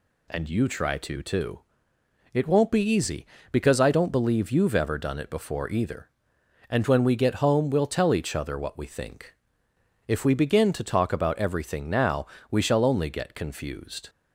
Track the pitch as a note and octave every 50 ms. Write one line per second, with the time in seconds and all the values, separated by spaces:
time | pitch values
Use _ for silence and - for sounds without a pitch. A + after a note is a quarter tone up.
0 | _ _ _ _ _ _ - E2 D#2+ D2 E2 G#2 C3+ B2+ - - D#2+ D2 C#2 -
1 | - - - C#2 C#2+ - - F#2+ D2 A#1 - - _ _ _ _ _ _ _ _
2 | _ _ _ _ _ _ - B2 C3 D#3 F3+ G3+ A3+ A3 - A3 G3+ G#3+ A3 G#3
3 | C3+ - D2 C#2+ - _ - - - - - B2+ - C#3 C3+ B2 C3 C#3+ - D#3+
4 | E3+ - C3 B2+ A#2 A#2 A#2 A2+ G2+ - B2 D#3+ G3+ F#3 G#2+ F2+ D2+ D2 D2+ D2
5 | D2 C#2+ C#2+ D2 - - - D#2 - - D2+ C#2+ C#2+ - - A2+ A#2 - - -
6 | - _ _ _ _ _ _ _ _ _ _ _ - _ A#2+ A#2+ A2 - C3 B2
7 | B2 B2+ B2 A2+ C3 B2+ - - C#3+ C#3+ C#3+ D3 D#3 D3 C3 D3 C#3+ C#3 - -
8 | F#3 F3 A#2+ E2+ - - - D#2+ D2 D2 C#2+ C#2+ - - - - D2+ - - -
9 | B1+ A1 - - - - _ _ _ _ _ _ _ _ _ _ _ _ _ _
10 | _ - A2+ - - C#3 C3+ B2+ D3+ C#3+ - G#3+ A3+ G3+ F3 - A2+ - - F#2+
11 | F2+ - - E2 E2+ D#2+ - - G#2 F#2 F2+ E2+ D#2 - - D2 C#2+ D2+ F#2 B2
12 | C3+ F#2 C#2 D2 C#2 - - - - _ - G#2+ G#2 - A#2+ A2+ A#2 C3 C3+ G2
13 | D#2+ D2+ D2 - B1+ - - - F2 D2+ C#2 - D#2 C#2+ A#1+ - - - - -
14 | - - _ _ _ _